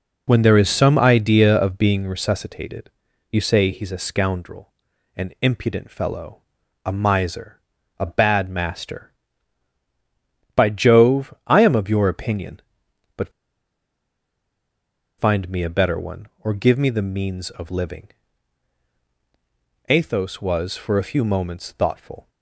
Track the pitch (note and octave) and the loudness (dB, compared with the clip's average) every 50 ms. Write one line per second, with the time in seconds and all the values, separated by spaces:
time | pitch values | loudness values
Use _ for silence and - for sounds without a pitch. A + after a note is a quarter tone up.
0 | _ _ _ _ _ - B2 A#2 A2 A2 G#2+ G#2 G2+ - - - C#3 C#3 D3 C#3+ | _ _ _ _ _ 2 2 4 6 6 6 6 4 2 2 2 2 4 4 4
1 | A#2+ B2+ B2 A#2 G#2 A2+ G#2+ A2 G#2+ G#2+ G#2+ F#2+ F#2 G2 F#2+ - A2 G#2 G2+ G2 | 4 4 4 4 2 2 4 6 6 6 4 4 2 -2 -2 0 0 0 0 -2
2 | G2 F#2+ F#2 - - - G2+ - - - - - D2 C#2+ - - - _ _ _ | -4 -6 -8 -6 -4 -4 -4 -4 -6 -14 -12 -12 -12 -12 -12 -16 -16 _ _ _
3 | _ _ _ _ _ _ - A2 - - A#2 G#2 G2 F#2+ F2+ - G#2+ F2+ F#2+ F2+ | _ _ _ _ _ _ -4 -4 0 2 2 2 2 0 -2 -6 -10 -10 -8 -10
4 | - - - - F#2+ F#2+ F#2 F2+ F2 - - F#2 F#2+ _ _ _ _ _ _ _ | -10 -6 -4 -2 -2 -2 -2 -4 -8 -14 -18 -18 -20 _ _ _ _ _ _ _
5 | _ _ _ - F#2 F#2 - _ - C3 B2 _ - A2+ G2 F#2 - - - - | _ _ _ -10 -10 -10 -6 _ -2 -2 -2 _ -6 -6 -6 -6 -10 -12 -8 -6
6 | G2 F2 F2+ F2+ E2 - - _ _ _ _ _ _ _ _ _ _ G2 F#2+ G2 | -6 -6 -6 -8 -12 -14 -18 _ _ _ _ _ _ _ _ _ _ -8 -6 -2
7 | G2+ G#2 G2 F#2+ F#2 E2+ - - - - _ _ _ _ _ _ _ _ _ _ | 0 0 2 2 0 -4 -6 -12 -16 -18 _ _ _ _ _ _ _ _ _ _
8 | F2+ F2 - - A2 G#2+ G#2 G2+ F#2+ F#2 F#2 F2+ F2 E2+ F2 - - - - - | -8 -4 0 0 2 2 2 0 -2 -4 -6 -6 -6 -6 -6 -10 -14 -14 -14 -14
9 | - _ _ _ _ _ _ _ _ _ _ _ _ _ _ _ _ _ _ _ | -14 _ _ _ _ _ _ _ _ _ _ _ _ _ _ _ _ _ _ _
10 | _ _ _ _ _ _ _ _ _ _ _ - A#2 G#2+ G#2+ G2+ - B2 A#2 A#2 | _ _ _ _ _ _ _ _ _ _ _ 2 2 2 0 2 4 6 8 8
11 | A#2 B2 C3+ C#3 C#3 - - _ _ - C3+ F#3+ A#3 G#3 C3+ A2 G2 G2+ G#2+ G#2+ | 8 6 4 0 -4 -10 -20 _ _ 2 4 4 4 4 2 0 0 0 0 2
12 | G2+ F#2+ F#2 - - A#2+ G#2+ G2+ F2+ F2+ - - _ _ _ _ _ _ _ _ | 2 0 -2 -2 -6 -6 -4 -4 -6 -12 -16 -20 _ _ _ _ _ _ _ _
13 | _ _ _ - - - _ _ _ _ _ _ _ _ _ _ _ _ _ _ | _ _ _ -8 -8 -8 _ _ _ _ _ _ _ _ _ _ _ _ _ _
14 | _ _ _ _ _ _ _ _ _ _ _ _ _ _ _ _ _ _ _ _ | _ _ _ _ _ _ _ _ _ _ _ _ _ _ _ _ _ _ _ _
15 | _ _ _ _ - A2 G#2 G2+ F#2 F2+ F#2 F2+ F2 E2+ E2+ G2 F#2 F2 E2+ F2 | _ _ _ _ 0 0 0 0 -2 -6 -6 -6 -6 -4 0 0 0 0 -2 -6
16 | F2 E2+ E2+ E2+ G#2+ - _ _ _ A2 G#2 G2 - B2 A#2+ C3+ C#3+ C3+ A2+ A2 | -8 -12 -14 -14 -18 -20 _ _ _ -6 -6 0 2 2 2 2 0 -2 -2 -2
17 | G2 G2 F#2+ G2 G2 G2 F#2 F#2 F2+ - - - E2+ E2 F2+ F2+ F2+ E2 E2+ E2 | -4 -4 -4 -6 -6 -6 -6 -8 -12 -14 -12 -14 -12 -6 -4 -6 -6 -6 -8 -16
18 | - _ _ _ _ _ _ _ _ _ _ _ _ _ _ _ _ _ _ _ | -18 _ _ _ _ _ _ _ _ _ _ _ _ _ _ _ _ _ _ _
19 | _ _ _ _ _ _ _ _ _ _ _ _ _ _ _ _ _ - C#3+ E3 | _ _ _ _ _ _ _ _ _ _ _ _ _ _ _ _ _ 0 0 0
20 | D#3+ - - G2+ F#2 F#2 - - G#2 F#2 F2 E2 E2+ F2+ - - - - G#2 G2+ | 2 0 -2 -4 -4 -4 -8 -8 -4 -2 -2 -2 -2 -6 -8 -12 -4 -2 -2 -2
21 | F#2+ - - C#3+ A#2 G#2+ G2 F#2+ F2+ F2 E2+ E2+ - - _ - F#2 E2 - _ | -2 -2 -2 -2 0 0 0 -2 -2 -6 -10 -12 -14 -20 _ -4 -4 -4 -4 _
22 | _ - - - _ _ _ _ | _ -20 -20 -20 _ _ _ _